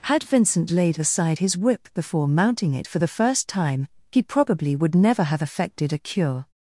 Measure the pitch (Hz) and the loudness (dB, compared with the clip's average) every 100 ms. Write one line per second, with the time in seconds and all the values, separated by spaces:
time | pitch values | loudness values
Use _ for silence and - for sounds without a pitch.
0 | - 302 - 262 220 170 165 170 175 156 | 0 -2 2 2 4 2 0 2 2 0
1 | 151 - 165 160 185 180 226 233 - - | -2 0 0 0 -2 0 0 -2 -4 -8
2 | - 165 143 151 208 233 165 131 - 170 | -4 -2 2 2 2 0 -2 -2 -4 -2
3 | 165 - 226 262 - 196 156 135 135 - | -2 0 0 0 -4 -2 -2 -2 -6 -10
4 | _ 254 - 277 285 160 147 143 160 175 | _ -2 0 0 0 0 0 0 2 4
5 | 214 240 160 151 156 - 175 - 147 147 | 4 2 0 0 -4 -4 -6 -4 -4 -4
6 | - - 151 131 135 _ | -4 -2 -2 -2 -8 _